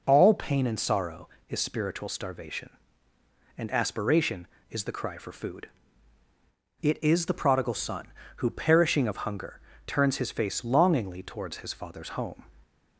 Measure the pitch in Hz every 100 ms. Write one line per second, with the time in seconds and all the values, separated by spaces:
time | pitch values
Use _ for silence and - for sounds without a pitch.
0 | - 139 190 208 - 139 127 110 - 104
1 | 87 78 82 - _ 120 - 117 98 -
2 | 104 - 98 90 82 - - _ _ _
3 | _ _ _ _ _ - 113 127 110 -
4 | 107 160 - 95 87 _ _ 110 107 -
5 | 101 85 - - 104 92 - _ _ _
6 | _ _ _ _ _ _ _ _ 151 151
7 | 151 170 - 170 147 131 123 110 - 92
8 | - - - - 120 - - 165 165 151
9 | 117 - - 101 - - - - - -
10 | 139 135 123 - 104 - 117 135 180 151
11 | 98 90 - 110 92 - 92 - 87 82
12 | 80 - 104 - - - _ _ _